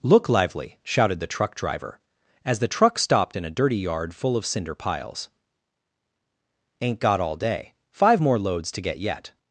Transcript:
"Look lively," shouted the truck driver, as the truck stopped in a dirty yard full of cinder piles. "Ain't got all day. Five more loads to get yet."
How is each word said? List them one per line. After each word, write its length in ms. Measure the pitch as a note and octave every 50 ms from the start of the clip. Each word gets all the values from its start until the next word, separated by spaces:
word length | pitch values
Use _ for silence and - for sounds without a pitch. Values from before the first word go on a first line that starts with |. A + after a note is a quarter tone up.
| -
"Look 240 | B2+ F#3 A#3 A3+ -
lively," 500 | A#2+ G2+ F#2 F2 - D#2+ B1+ - _ _ _
shouted 360 | - - C3+ A2+ G2+ F#2 E2+
the 80 | -
truck 280 | - - - G#2+ - -
driver, 440 | - - D#2 C#2+ D2+ - - - _ _ _ _ _ _ _ _ _ _
as 160 | C3 B2 G#2
the 80 | A#2
truck 300 | - - - G#3+ A#3 -
stopped 400 | - - - C#3 A2 F#2 - -
in 80 | G2 E2+
a 60 | E2
dirty 260 | E2 - C3+ C#3 A#2+
yard 380 | G2+ F#2+ F2 E2 D#2+ E2 E2 E2
full 220 | - - C3 B2
of 80 | A2+ G2
cinder 300 | - - - F2 D#2+ D#2
piles. 540 | - - F#2+ E2+ C#2+ - A1 - - - _ _ _ _ _ _ _ _ _ _ _ _ _ _ _ _ _ _ _ _ _ _ _ _ _ _ _ _ _ _ _
"Ain't 200 | B2 B2 A#2 G#2+
got 180 | - G#2+ G2+ F#2
all 160 | F2+ D#2+ D#2
day. 380 | D#2+ G#2+ A2+ G#2 - G#1 - _ _ _ _
Five 300 | _ - G3 G#3+ A#3+ F#3+
more 180 | D#3 C#3 B2
loads 340 | G#2+ G2 G2 F2+ E2+ E2 - -
to 80 | -
get 180 | F2 F2 D2+ D2
yet." 320 | F#2+ G#2 D#2+ - - - _ _ _ _